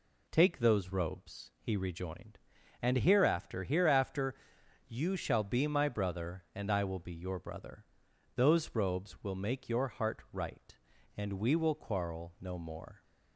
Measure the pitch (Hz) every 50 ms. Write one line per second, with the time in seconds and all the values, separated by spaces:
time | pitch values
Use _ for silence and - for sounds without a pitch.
0 | _ _ _ _ _ _ - 160 175 185 - - 117 117 107 104 92 92 92 95
1 | 85 80 85 92 _ - - - - - _ _ _ - 107 98 92 92 87 -
2 | 92 82 80 - - 107 - - _ _ _ - - - - _ - 123 127 123
3 | 104 170 202 208 170 110 90 87 - - - 98 92 82 139 175 180 160 143 135
4 | 131 - - 147 135 135 - - - - - _ - - - _ _ _ 117 120
5 | 147 180 196 175 - - 131 110 104 98 120 123 143 151 147 143 147 143 120 110
6 | 95 90 82 85 85 85 90 95 - _ _ 98 101 101 104 101 101 95 95 90
7 | - 92 85 82 87 92 95 87 - - 90 92 - - - - - _ _ _
8 | _ _ _ _ _ _ _ - 123 143 165 170 - - - 113 101 92 90 92
9 | 98 - - - - 101 95 92 98 104 131 131 - - 117 120 135 123 - -
10 | 113 110 - - - _ - 95 85 82 - - _ - - _ _ _ - -
11 | - _ _ - 104 101 98 95 104 120 151 165 160 160 151 - - - 110 92
12 | 85 85 82 82 85 85 85 _ 92 92 90 87 82 80 80 82 - - 104 -
13 | _ _ _ _ _ _ _